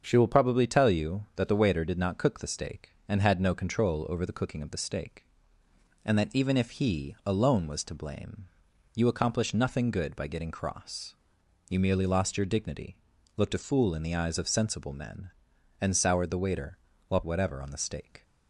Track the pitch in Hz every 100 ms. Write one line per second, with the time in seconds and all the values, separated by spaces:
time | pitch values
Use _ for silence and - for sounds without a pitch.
0 | - 120 117 147 127 123 120 143 131 85
1 | 78 95 104 - 92 104 107 82 82 87
2 | 90 85 147 - - - - - - _
3 | - 101 104 92 92 87 90 - 101 78
4 | - 87 90 - 95 78 76 - - 98
5 | 80 - _ _ _ _ _ _ _ _
6 | - 107 104 135 135 131 120 - 139 78
7 | 69 - - 98 127 117 78 73 - 76
8 | 76 69 - - 92 _ _ _ _ -
9 | 120 - 120 120 110 104 127 - 120 98
10 | 73 67 73 80 82 - 80 - - -
11 | - _ _ _ _ _ _ 92 95 95
12 | 92 92 95 - 98 110 - 71 - -
13 | _ _ _ - 104 90 - 139 110 78
14 | 80 85 82 80 82 - 110 - 71 69
15 | 73 - 92 _ _ _ _ _ 98 90
16 | 92 90 87 90 95 82 71 - _ _
17 | _ 92 82 85 95 67 69 69 - 73
18 | - - _ _